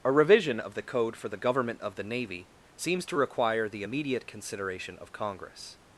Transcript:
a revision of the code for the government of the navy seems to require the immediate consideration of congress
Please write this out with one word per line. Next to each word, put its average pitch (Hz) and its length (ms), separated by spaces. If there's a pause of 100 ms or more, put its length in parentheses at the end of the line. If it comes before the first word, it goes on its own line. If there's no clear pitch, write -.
a 131 80
revision 151 480
of 101 140
the 110 80
code 113 340
for - 140
the 101 80
government 123 440
of 104 120
the 101 100
navy 101 460 (260)
seems 175 300
to - 100
require 113 540
the 101 140
immediate 127 480
consideration 95 720
of - 120
congress - 680 (180)